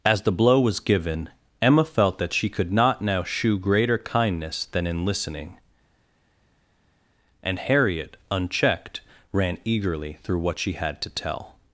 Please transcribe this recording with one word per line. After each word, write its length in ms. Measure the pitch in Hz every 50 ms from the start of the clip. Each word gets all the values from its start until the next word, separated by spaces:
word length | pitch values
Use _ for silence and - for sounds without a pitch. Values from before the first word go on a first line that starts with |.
| _
As 200 | 107 110 98 -
the 80 | 110
blow 280 | 92 90 113 120 127 135
was 200 | 127 113 95 -
given, 500 | - - 104 92 82 85 80 80 80 - - _ _ _ _ _
Emma 240 | 113 127 147 156 156
felt 320 | - - - 104 95 -
that 160 | - 90 87 -
she 160 | - - 101
could 240 | - - 95 87 98
not 300 | 110 120 131 120 - 110
now 200 | 104 98 92 85
shew 360 | - - - - 113 104 95
greater 400 | 90 98 101 104 117 120 120 110
kindness 680 | - - - 117 117 107 90 82 80 80 - - -
than 220 | _ - 90 85
in 180 | 85 85 85 87
listening; 540 | 98 98 - - - 78 73 78 87 95 - _ _ _ _ _ _ _ _ _ _ _ _ _ _ _ _ _ _ _ _ _ _ _ _ _ _ _ _ _ _ _ _ _ _ _ _
and 160 | - 92 92
Harriet, 600 | - - - 135 143 131 104 87 80 73 - - _ _ _
unchecked, 680 | 101 95 90 85 - - - 127 90 - - - - - _ _ - - _ _
ran 260 | - 98 95 90 87 - -
eagerly 540 | 113 113 110 98 92 82 76 76 76 76 -
through 180 | - - 92 87
what 180 | 85 87 85
she 160 | - - 101 82
had 260 | - 80 78 76 -
to 100 | - -
tell. 460 | - - - 80 78 - - - - _ _ _